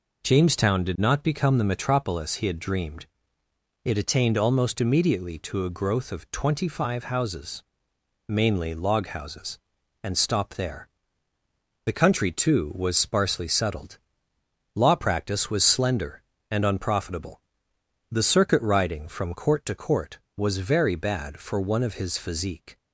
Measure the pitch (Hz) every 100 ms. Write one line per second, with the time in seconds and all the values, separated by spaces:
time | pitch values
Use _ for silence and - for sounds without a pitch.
0 | _ _ - 131 165 - 107 95 90 90
1 | 107 143 160 147 139 131 104 95 - 139
2 | - 85 80 - 101 85 - 95 82 78
3 | - _ _ _ _ _ _ _ 131 104
4 | 98 135 120 107 110 131 123 - 117 143
5 | 175 98 90 80 - 98 92 90 98 117
6 | - 90 - - 143 147 180 - 123 120
7 | - 127 120 85 71 - _ _ _ _
8 | _ _ - 104 113 98 82 80 92 107
9 | 92 78 73 - - - _ _ _ _
10 | 101 92 - 110 98 - 90 71 - _
11 | _ _ _ _ _ _ _ _ - -
12 | 175 190 92 - - 135 76 92 90 90
13 | - 107 98 - 85 - 110 82 - -
14 | _ _ _ _ _ _ _ 101 127 170
15 | - 85 - 101 - 104 - - 127 123
16 | - - _ _ _ 107 104 95 - 101
17 | - 87 - - _ _ _ _ _ _
18 | _ 113 - 185 190 151 107 98 90 78
19 | 78 - 90 87 - 151 - 98 - 131
20 | 76 - _ - 104 95 92 160 135 87
21 | 101 95 73 76 - 104 95 110 123 -
22 | 92 - - 82 95 80 - - _